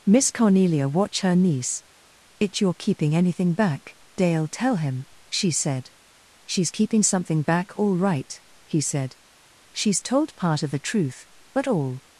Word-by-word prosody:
Miss 240 +7 +6
Cornelia 190 - +3
watch 190 +8 0
her 185 -2 +2
niece. 160 -9 +1 0.6
"It 210 -1 0
you're 190 -4 +2
keeping 160 -4 -1
anything 175 0 +2
back, 170 -6 -2 0.2
Dale 165 -4 +1
tell 250 - -1
him," 135 -6 -4 0.2
she 195 -5 +1
said. 135 -3 -1 0.6
"She's 180 -6 0
keeping 215 0 +2
something 180 -4 +2
back 170 +5 -1
all 205 -2 +2
right," 175 -6 -2 0.3
he 165 - -1
said. 135 -3 -2 0.6
"She's 200 -6 +1
told 280 +5 -1
part 160 -5 -1
of 150 - -3
the 145 - -4
truth, 145 - -3 0.3
but 270 +1 0
all." 140 - -2
175 Hz, 155 wpm, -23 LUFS, 150-200 Hz, 0.6 s, Miss